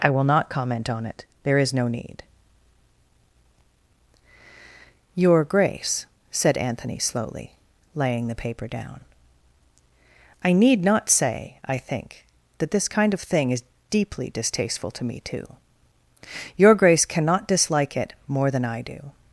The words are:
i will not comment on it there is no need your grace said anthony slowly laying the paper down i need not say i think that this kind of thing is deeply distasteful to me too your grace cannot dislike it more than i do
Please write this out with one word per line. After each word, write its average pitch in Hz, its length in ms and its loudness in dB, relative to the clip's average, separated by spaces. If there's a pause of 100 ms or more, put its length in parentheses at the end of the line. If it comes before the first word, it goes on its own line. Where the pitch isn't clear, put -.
i 147 60 4
will 135 140 2
not 143 260 2
comment 123 400 -4
on 113 160 -4
it - 200 -12 (180)
there 139 160 2
is 131 160 0
no 123 120 0
need - 360 -8 (3000)
your 175 300 4
grace - 640 0 (240)
said 139 260 0
anthony 127 440 -6
slowly - 520 -6 (440)
laying 120 320 -2
the 117 120 -8
paper 117 280 -8
down - 320 -12 (1400)
i 180 80 4
need 208 320 6
not 214 260 2
say - 540 0
i 131 140 -4
think - 460 -10 (340)
that 156 120 -2
this 202 160 0
kind 214 260 0
of 185 80 -4
thing 139 300 0
is 123 140 -4 (260)
deeply 202 400 -2
distasteful - 600 -6
to - 120 -8
me 117 140 -8
too - 300 -10 (1040)
your 208 200 8
grace 175 300 6
cannot 170 440 -2
dislike 151 480 0
it - 180 -4 (140)
more 139 240 0
than 123 120 0
i 117 180 -6
do - 280 -14 (220)